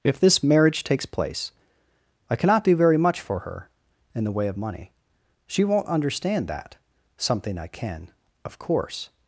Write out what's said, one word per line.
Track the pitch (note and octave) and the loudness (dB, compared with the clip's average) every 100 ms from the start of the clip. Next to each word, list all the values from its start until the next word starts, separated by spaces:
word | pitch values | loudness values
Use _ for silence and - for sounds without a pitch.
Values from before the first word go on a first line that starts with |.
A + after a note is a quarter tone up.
If | D3 C3 | 0 4
this | F#3 - | 4 4
marriage | C#3+ D#3 D#3 D#3 | 4 6 6 2
takes | - C3+ | -2 -4
place | - - D2 - - _ _ _ _ _ _ _ _ | -2 -4 -4 -6 -12 _ _ _ _ _ _ _ _
I | |
cannot | A#2+ F#3+ A3 | 0 2 4
do | G3 | 4
very | E3+ E3+ D#3+ | 4 4 4
much | F3 E3+ | 2 0
for | - F2+ | -6 -8
her | - F#2 - _ _ _ _ | -6 -14 -16 _ _ _ _
in | - | -4
the | G#2+ | -2
way | G#2 G2+ | -2 -2
of | |
money; | G2 A2 F#2 - _ _ _ _ _ _ | -4 -8 -10 -16 _ _ _ _ _ _
she | - | -2
won't | G3+ G#3 - | 2 0 0
understand | E3 C#3+ - - B2+ F2+ | -2 -2 -4 -4 -2 -4
that. | D2 - - _ _ _ _ | -8 -10 -20 _ _ _ _
Something | - A2 G#2+ F2+ | -4 -2 -2 -8
I | D#2+ | -10
can | - A2+ D#2+ E2 _ _ _ | -8 -8 -8 -12 _ _ _
of | - - | -16 -12
course." | - D#3 - - - _ | -2 -2 -2 -12 -16 _